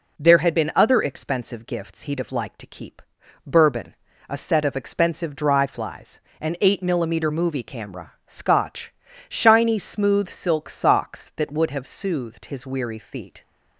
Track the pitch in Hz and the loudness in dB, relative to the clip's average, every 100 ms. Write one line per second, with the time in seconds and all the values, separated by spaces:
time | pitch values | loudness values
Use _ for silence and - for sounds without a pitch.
0 | _ _ 151 170 170 160 151 - 208 262 | _ _ 6 6 6 0 0 2 4 2
1 | 139 - - 131 120 113 117 113 98 - | 0 -4 -4 -4 -4 -8 -8 -8 -6 -8
2 | - 135 123 127 107 - - - 101 - | -6 -6 -4 -4 -6 -12 -16 -14 -14 -16
3 | _ _ _ _ - 165 156 120 - _ | _ _ _ _ 0 4 4 2 -10 _
4 | _ _ - 139 - 156 151 135 - - | _ _ -6 -4 2 2 2 -2 -4 0
5 | 170 160 156 139 147 139 139 - 107 - | 0 0 -4 -2 2 2 0 -2 -8 -6
6 | - - _ _ 156 170 196 202 180 175 | -10 -10 _ _ -6 0 0 2 0 0
7 | 165 165 156 151 175 147 - 123 104 90 | 0 0 0 0 -2 -2 -6 -10 -10 -12
8 | 85 _ _ - - 151 104 - - _ | -14 _ _ -2 2 2 2 -8 -14 _
9 | _ - - - 226 226 233 220 - - | _ -20 -6 2 6 6 4 2 0 2
10 | 202 202 196 - 180 156 - - 160 120 | 2 2 0 -2 0 -2 -2 0 2 2
11 | - - - - 151 151 160 139 123 - | 0 -6 -6 -4 -4 0 -2 -2 -8 -6
12 | 196 160 117 - - 135 131 135 120 110 | -4 -4 -6 -10 -8 -8 -6 -4 -4 -8
13 | - 131 98 - _ _ _ | -10 -12 -12 -18 _ _ _